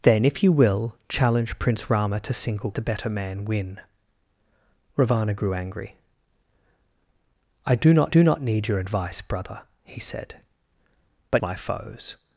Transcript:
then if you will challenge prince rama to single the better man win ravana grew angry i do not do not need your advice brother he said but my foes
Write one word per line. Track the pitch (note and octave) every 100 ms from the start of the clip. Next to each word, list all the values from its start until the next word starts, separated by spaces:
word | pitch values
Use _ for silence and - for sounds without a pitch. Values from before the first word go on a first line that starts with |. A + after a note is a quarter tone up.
then | - A2
if | B2+ -
you | F#3+
will | D3+ A2+ G2 A2+ - _
challenge | - B2 A#2 A2+ -
prince | - A2+ -
rama | A2 G#2 G#2
to | -
single | B2+ - G#2 G#2+
the | A2
better | A2+ G#2+ A2+
man | G#2+ F#2+ G2
win | G#2 G#2+ F#2+ G2 - _ _ _ _ _ _ _ _ _ _ -
ravana | A#2+ A#2 G#2+
grew | G2+ G2+
angry | F#2 F#2 F#2 G#2+ _ _ _ _ _ _ _ _ _ _ _ _ _ _ _ _ _
i | - B2
do | D#3+
not | E3 D3
do | E3
not | E3+ D3+
need | B2+ G#2+ G#2+
your | G2
advice | F#2 G#2 F2+ -
brother | - F#2 F#2+ - - _
he | _ -
said | - - - - _ _ _ _ _ _ _ _ _
but | A#2+
my | F2+ F#2
foes | - - - - - - _